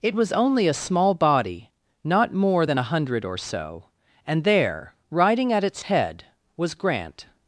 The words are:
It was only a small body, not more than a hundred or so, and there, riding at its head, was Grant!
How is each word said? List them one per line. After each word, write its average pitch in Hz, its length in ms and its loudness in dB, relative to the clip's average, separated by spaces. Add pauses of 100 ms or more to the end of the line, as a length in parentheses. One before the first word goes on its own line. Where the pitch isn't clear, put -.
It 202 140 -2
was 220 180 0
only 247 340 2
a 151 60 2
small 185 400 0
body, 127 600 0 (320)
not 190 300 2
more 185 320 2
than 151 160 2
a 127 60 0
hundred 127 420 -2
or 92 140 -6
so, 82 460 -10 (420)
and 156 180 -2
there, 135 500 0 (160)
riding 226 420 2
at 202 120 0
its - 180 -6
head, 98 420 -2 (320)
was 165 180 -4
Grant! 104 520 -6 (220)